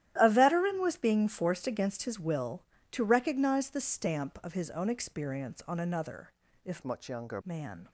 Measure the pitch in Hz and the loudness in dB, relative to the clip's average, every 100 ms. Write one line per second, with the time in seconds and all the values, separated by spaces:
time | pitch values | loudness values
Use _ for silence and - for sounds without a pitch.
0 | _ - 226 214 277 339 392 381 370 - | _ 6 6 8 6 6 2 2 -2 0
1 | 226 214 214 - 170 185 - 208 196 - | 2 2 2 2 0 0 -2 -2 -2 -2
2 | - 214 160 147 120 120 _ _ _ - | -8 -4 -2 0 -2 -8 _ _ _ -4
3 | 214 247 247 269 277 269 269 185 - - | 4 4 4 0 2 2 -2 -6 -6 -4
4 | 185 151 139 - 170 180 165 - 196 247 | -2 -2 -4 -8 -8 -6 -6 -4 -4 -4
5 | - - 147 135 131 - - 170 170 170 | -6 -6 -4 -4 -6 -10 -6 -4 -2 -2
6 | 156 - - _ _ _ - 175 - 120 | -4 -10 -18 _ _ _ -10 -8 -6 -6
7 | - 120 117 104 180 165 139 90 90 | -6 -8 -6 -8 -6 -8 -8 -12 -14